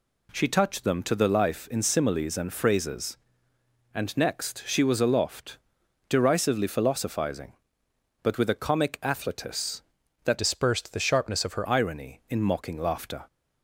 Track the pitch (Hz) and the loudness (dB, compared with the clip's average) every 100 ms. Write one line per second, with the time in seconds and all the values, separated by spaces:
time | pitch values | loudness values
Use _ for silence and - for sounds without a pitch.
0 | _ _ _ - 147 - 196 - 104 90 | _ _ _ -2 2 2 2 0 0 0
1 | - 104 104 104 95 78 - 113 107 170 | -2 2 4 4 2 0 -6 -2 0 2
2 | 131 82 78 85 87 - 117 98 80 62 | 2 0 -2 -4 -6 0 2 2 0 -8
3 | - - _ _ _ _ _ _ _ 110 | -10 -12 _ _ _ _ _ _ _ -6
4 | 107 - 156 - - - - - 135 117 | -4 0 0 -2 -10 -10 -4 2 2 4
5 | 117 127 80 - - - _ _ _ _ | 4 2 0 -4 -20 -20 _ _ _ _
6 | _ 135 127 165 - 113 98 - 117 135 | _ 4 4 4 2 2 0 2 2 0
7 | 90 - 76 71 65 _ _ _ _ _ | -4 -4 -4 -6 -14 _ _ _ _ _
8 | _ _ 110 107 113 104 - 156 147 - | _ _ -2 2 0 0 0 0 0 -2
9 | 135 139 - - - - - - _ _ | -4 -2 -4 -8 -8 -6 -6 -8 _ _
10 | _ _ - 117 107 - 127 113 - 98 | _ _ -2 0 0 2 0 0 -4 -4
11 | - 135 - 101 95 - 101 127 98 76 | 0 0 0 -4 -2 -4 0 0 0 -4
12 | 65 - _ 113 104 87 - 80 82 78 | -12 -18 _ 0 2 2 -2 -2 -2 -2
13 | - 69 - _ _ _ | -6 -12 -12 _ _ _